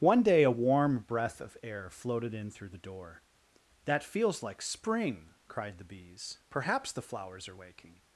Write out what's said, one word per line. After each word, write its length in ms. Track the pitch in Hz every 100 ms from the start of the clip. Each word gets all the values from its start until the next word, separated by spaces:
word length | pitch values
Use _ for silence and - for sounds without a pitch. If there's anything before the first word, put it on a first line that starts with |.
One 220 | 165 240
day 180 | 214 170
a 80 | 139
warm 520 | 117 123 139 143 127
breath 380 | 104 117 117 -
of 140 | 120 -
air 300 | 117 104 95
floated 420 | - 123 117 117
in 160 | 110 104
through 200 | - 101
the 100 | 92
door. 420 | 95 95 87 92 _ _ _ _ _ _
"That 180 | - 147
feels 380 | - 202 220 160
like 180 | 110 95
spring!" 760 | - - 220 226 196 95 80 _ _
cried 280 | - 104 92
the 60 |
bees. 560 | 90 98 87 90 - - _
"Perhaps 440 | 143 151 247 -
the 80 | -
flowers 480 | - 113 95 95 98
are 80 |
waking." 460 | 95 90 - 85 87 _